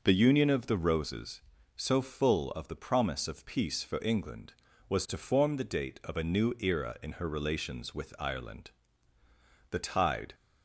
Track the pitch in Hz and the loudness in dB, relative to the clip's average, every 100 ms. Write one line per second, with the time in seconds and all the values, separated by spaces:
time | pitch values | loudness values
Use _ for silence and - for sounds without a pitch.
0 | - 95 120 147 147 135 - 104 82 80 | 6 8 8 8 4 2 0 2 4 2
1 | 73 57 57 - - - _ - - 131 | 0 -8 -12 -16 -20 -20 _ -10 0 0
2 | 131 - 135 95 67 - 80 78 - 127 | 0 0 4 4 0 -6 -10 -12 0 2
3 | 107 67 - 78 - - 87 - - - | 2 -2 -6 -8 -6 -4 -2 -4 -4 -4
4 | 110 110 80 57 52 _ _ _ _ 95 | 0 -2 -2 -12 -16 _ _ _ _ -2
5 | - 92 - 131 147 143 120 85 67 - | -2 -8 0 2 2 -2 -4 -4 -4 -10
6 | - 85 80 95 113 - 92 82 60 - | -8 -4 0 2 2 0 -2 -2 -4 -8
7 | 78 - 85 76 73 78 - 62 58 78 | -12 -8 -6 -2 -2 -2 -6 -10 -8 -10
8 | 69 - 71 65 57 50 - _ _ _ | -10 -8 -6 -6 -10 -14 -18 _ _ _
9 | _ _ _ _ _ _ _ 90 - 98 | _ _ _ _ _ _ _ -8 -2 2
10 | 87 58 55 - _ _ | 2 0 -8 -16 _ _